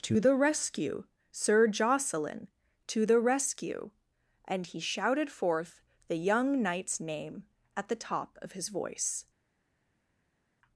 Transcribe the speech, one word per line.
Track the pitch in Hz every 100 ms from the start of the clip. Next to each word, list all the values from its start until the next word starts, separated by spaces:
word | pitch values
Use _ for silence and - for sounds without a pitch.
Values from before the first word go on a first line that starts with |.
To | - 220
the | 240
rescue! | 269 285 302 - - 147 - - _ _
Sir | - - 214 226
Jocelyn! | 202 220 269 277 160 151 - - _ _ _ -
to | 226
the | 220 233
rescue!" | 233 269 - - 170 - 208 _ _ _ _ _
And | - 190
he | 175 160
shouted | - - 208 277 294
forth | - 185 160 170 - _ _ _
the |
young | 165 175 220 262 277
knight's | 196 175 185 -
name | 160 151 156 170 - _ _
at | - 202
the | 226
top | - 165 139 -
of | -
his | 190 170
voice. | 190 - - - - - _ _ _ _ _ _ _ _ _ _ _ _ _ _